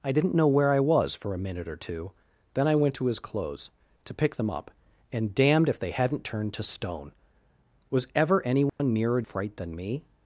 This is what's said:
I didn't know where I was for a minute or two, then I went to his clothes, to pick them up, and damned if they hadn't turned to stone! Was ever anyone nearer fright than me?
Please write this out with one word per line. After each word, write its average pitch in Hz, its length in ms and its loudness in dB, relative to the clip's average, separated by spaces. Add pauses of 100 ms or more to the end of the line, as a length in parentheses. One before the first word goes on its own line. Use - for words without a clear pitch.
I 135 80 -2
didn't 156 240 2
know 160 120 6
where 143 240 4
I 139 80 4
was 139 360 2
for 101 180 -6
a 90 40 -4
minute 90 300 -6
or 80 80 -8
two, 82 360 -8 (420)
then 139 140 0
I 156 80 2
went 147 200 2
to 131 100 -4
his 120 140 0
clothes, 76 500 -8 (360)
to - 80 -14
pick 151 220 -2
them 110 140 -2
up, 80 220 -8 (400)
and 110 240 -4
damned 151 340 4
if 127 100 -4
they 90 120 -4
hadn't 131 320 -2
turned 107 300 -4
to 113 100 -2
stone! 80 480 0 (760)
Was 127 260 0
ever 156 300 2
anyone 139 480 2
nearer 117 280 2
fright 104 380 -6
than 85 180 -6
me? 107 280 -6 (220)